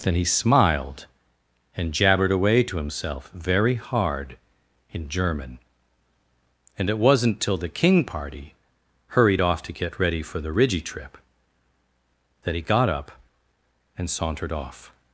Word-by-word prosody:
Then 95 - 0
he 90 0 0
smiled 80 - +3 0.7
and 85 -4 -4
jabbered 95 +2 +4
away 105 +6 +4
to 105 -7 -7
himself 75 -1 -6
very 95 +8 +1
hard 75 - -3 0.5
in 80 -3 -9
German; 75 -7 -4 1.2
and - - -2
it 110 - 0
wasn't 120 -2 +4
till 100 -2 0
the 85 0 -6
King 175 - +4
party 75 - -11 0.5
hurried 100 -6 +4
off 90 -3 +1
to - - -9
get - - -7
ready 85 -3 0
for 80 +3 -8
the 80 0 -7
Rigi 105 -7 +2
trip, - - -11 1.3
that 85 - -3
he 85 - -4
got - - +2
up - - -4 0.9
and 90 -1 -5
sauntered 80 -3 -4
off. - - -10
90 Hz, 140 wpm, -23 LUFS, 80-105 Hz, 1.3 s, jabbered